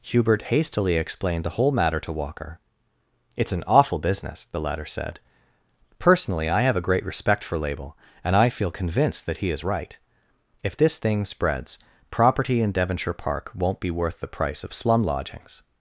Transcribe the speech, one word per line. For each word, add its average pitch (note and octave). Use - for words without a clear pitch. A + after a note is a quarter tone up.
Hubert A2+
hastily G#2+
explained E2
the E2+
whole C3+
matter E2
to -
Walker. D#2
"It's -
an E2+
awful A2+
business," D#2
the -
latter D2+
said. -
"Personally, F2+
I F#2+
have B2+
a F2+
great F#2
respect -
for E2
Label, C#2
and F#2
I A2+
feel F#2+
convinced G2
that D#2+
he F#2
is D2+
right. F2
If -
this D#3+
thing G#2
spreads, -
property B2
in G#2
Devonshire F2+
Park -
won't F2+
be F2+
worth E2+
the -
price D2
of -
slum A2+
lodgings." -